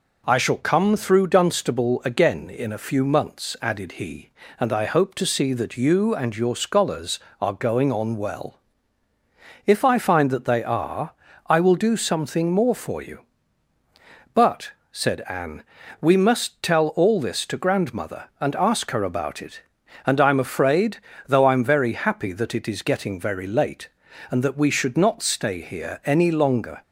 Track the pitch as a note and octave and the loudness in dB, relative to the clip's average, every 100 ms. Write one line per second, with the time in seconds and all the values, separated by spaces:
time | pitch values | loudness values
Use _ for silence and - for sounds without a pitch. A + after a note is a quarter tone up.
0 | _ _ - B2+ - B2+ - D#3 G3+ G#3+ | _ _ 0 0 0 -2 0 2 2 0
1 | - F#3+ F#3 F#3 F3 - - B2+ A#2+ B2 | 4 2 6 4 4 0 -2 0 0 0
2 | C3 A#2+ D#3+ E2+ D#2+ A2 A#2 G#2+ - C3+ | -2 2 2 2 -10 -8 -8 -8 -2 0
3 | C3+ D3 A2 - - - A#2 G2+ F2+ - | 2 2 0 -8 -12 -6 -6 -4 -8 -10
4 | F#2 D2+ - _ - - A#2 A2 G#2+ D#3+ | -10 -10 -18 _ -20 -6 -2 -2 0 0
5 | G3 - F#3+ - C3+ B2+ G2+ - C3 F#3 | 0 -2 -4 -2 -2 -2 -4 -2 2 2
6 | A3 G3+ A#2+ G#2 A#2+ A#2 - G3+ F3 D#2+ | 2 -2 -4 -2 -4 -2 0 0 0 -4
7 | E2+ - - _ G2+ G2+ A#2+ A#2+ C#3 G#2+ | -8 -10 -10 _ -4 -2 0 2 0 0
8 | A2 A2+ G2+ E2+ - _ _ _ _ _ | -2 -4 -6 -8 -12 _ _ _ _ _
9 | _ _ _ _ - - - G#3 C4+ B3 | _ _ _ _ -20 -4 2 4 4 2
10 | - E3 C#3 B2+ A#2+ A#2+ A2+ A#2 D2 F2 | 4 4 4 0 0 0 0 -4 -4 -8
11 | D#3 _ _ - - D#3+ F#3 F3 A3 A3 | -10 _ _ -20 0 4 4 4 2 0
12 | - E3 C#3+ E3+ E3+ F#3 B3 A3 - E2 | -2 -2 -2 -2 0 2 0 -2 -6 -8
13 | C#2 D2+ _ _ _ _ _ _ _ _ | -10 -16 _ _ _ _ _ _ _ _
14 | _ - _ - A#3 - - - _ - | _ -20 _ 4 4 2 -14 -20 _ -4
15 | B2 F2 - F#2 E2+ D#2 - - - - | -2 -2 -8 -8 -8 -12 -20 -20 -20 -2
16 | D3+ F#3+ G3 A#3 - _ - D#3+ D#3 - | 4 6 4 2 -4 _ 0 0 0 2
17 | F#3 G#3+ A2 - - C3 F#3 G3 D#3+ G2+ | 2 2 -2 -6 -6 -4 -2 0 -2 -6
18 | D#2+ - - _ C#3+ - F#3+ A#3 - A#2+ | -10 -12 -16 _ -4 0 0 0 -2 -4
19 | G2 F2 D2+ - D2+ - _ _ _ - | -2 -4 -6 -8 -16 -18 _ _ _ -6
20 | - C#3 C#3 C3+ B2+ - C3+ D#3+ A3 - | -2 4 4 4 0 2 2 4 0 -4
21 | - - - C3+ C3+ C3 A#2+ D3 A#2+ G#2+ | -18 -20 0 4 6 4 2 2 0 -2
22 | - - G#2 F2+ A2+ A2+ - G2 - B2+ | -4 -4 -8 -4 -4 -4 -4 -6 -4 -4
23 | A2 F#2+ G#2+ F#2 F#2+ A#2 C3+ - - _ | -4 -6 -6 -6 -2 -2 -2 -6 -20 _
24 | _ - - C3 C3+ C#3 D3 - C3+ B2 | _ -20 -4 0 0 0 0 0 -2 2
25 | G#3 - - - A#2 F2 - F#2 E2 F#2 | 2 0 -6 -4 -4 -6 -10 -10 -10 -8
26 | - D3 F3 D#3 C#3+ B2 F2+ D2+ _ | 0 2 2 2 2 2 -2 -14 _